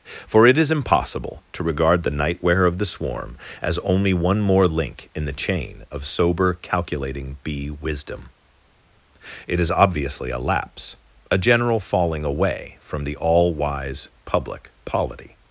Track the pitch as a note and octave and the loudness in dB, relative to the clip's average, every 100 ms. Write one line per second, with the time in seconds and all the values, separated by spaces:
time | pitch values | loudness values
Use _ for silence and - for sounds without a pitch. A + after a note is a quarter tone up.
0 | - - - A2 A#2+ C3+ D3 D#3 - D2 | -18 -18 2 6 8 6 2 0 2 0
1 | - - - - _ - D#2+ D2+ D#2+ F2 | 0 -6 -8 -10 _ -4 -2 2 2 2
2 | - D2 D2 E2+ F2 F2+ F2+ F2+ G#2 - | 0 -2 -2 0 0 4 2 2 -4 -2
3 | D2+ A#1 G#1+ A1+ - - - D#2+ - F#2+ | -4 -6 -10 -14 -16 -8 -4 -2 0 2
4 | G2 F2+ F2 G#2 G2+ F#2+ F#2 D#2+ C2+ - | 2 2 2 2 4 4 4 2 -4 -8
5 | - - D2+ C#2 - F#2 G#1+ G1+ - C#2 | -12 -6 -6 -4 -2 -2 -6 -12 -12 -8
6 | C#2 - F2 F2 F#2 F2 - F2+ E2+ D2 | -6 0 2 2 0 0 -4 -4 -4 -6
7 | C2+ C#2 C2+ C2+ - D2 C#2+ D2 D#2+ D2 | -4 -6 -8 -10 -8 -6 -6 -6 -6 -6
8 | - - B1 _ _ _ _ _ _ _ | -6 -12 -14 _ _ _ _ _ _ _
9 | _ _ - - - - E2 E2+ G2 D#2 | _ _ -18 -16 -2 0 2 4 4 4
10 | C2 - C2 B1 C#2+ F#2 - - - - | -4 -4 -6 -4 0 -2 -2 -12 -14 -14
11 | _ _ _ G2 A2 A#2+ A#2+ A2+ - G2 | _ _ _ 2 4 4 4 0 2 0
12 | F2 D#2+ D2+ D2 F#2 - - - - D2 | 2 0 -2 0 0 -2 -10 -20 -10 -6
13 | C#2+ C#2+ E2 E2+ F2 D2+ D2 C#2+ C2+ C2+ | -4 -2 2 4 4 2 -2 -2 -6 -8
14 | - _ - F2+ - - - _ - G2+ | -10 _ -4 -4 -2 -12 -14 _ -4 -2
15 | D#2 - - - _ | -2 -6 -18 -20 _